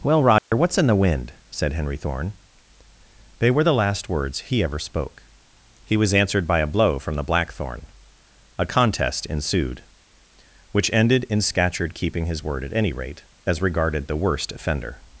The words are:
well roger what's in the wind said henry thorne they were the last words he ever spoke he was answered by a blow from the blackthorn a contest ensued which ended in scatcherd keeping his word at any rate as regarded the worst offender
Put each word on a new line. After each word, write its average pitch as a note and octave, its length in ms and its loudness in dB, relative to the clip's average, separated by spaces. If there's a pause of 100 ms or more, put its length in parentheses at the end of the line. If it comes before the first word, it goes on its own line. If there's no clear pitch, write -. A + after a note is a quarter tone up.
well D3+ 200 4
roger A2+ 340 4
what's E3+ 220 2
in D#3+ 80 4
the A2 80 6
wind D2+ 380 2 (180)
said D2+ 220 -2
henry D2 240 -4
thorne D2 360 -6 (1040)
they A#2+ 140 4
were C#3 120 2
the C#3+ 200 4
last G2+ 260 -2
words C#2 300 -2
he A#2 240 -2
ever D2+ 160 -2
spoke - 440 -8 (600)
he A2 100 0
was G#2+ 180 2
answered G2 340 2
by E2+ 120 2
a D#2 80 0
blow F2 300 2
from D2+ 180 -6
the D2 80 -4
blackthorn D2+ 600 -4 (720)
a F#2 80 0
contest F#2+ 600 0
ensued D2 560 -2 (880)
which G#2 200 0
ended A#2 340 4
in G#2+ 160 0
scatcherd F2+ 520 -2
keeping E2+ 320 -4
his D#2+ 180 -4
word C#2+ 200 -4
at C#2 100 -8
any G#2+ 200 0
rate B1+ 320 -10 (200)
as E2+ 160 -2
regarded D#2+ 460 0
the D2 80 -2
worst D#2 360 -2
offender A#1+ 500 -6 (180)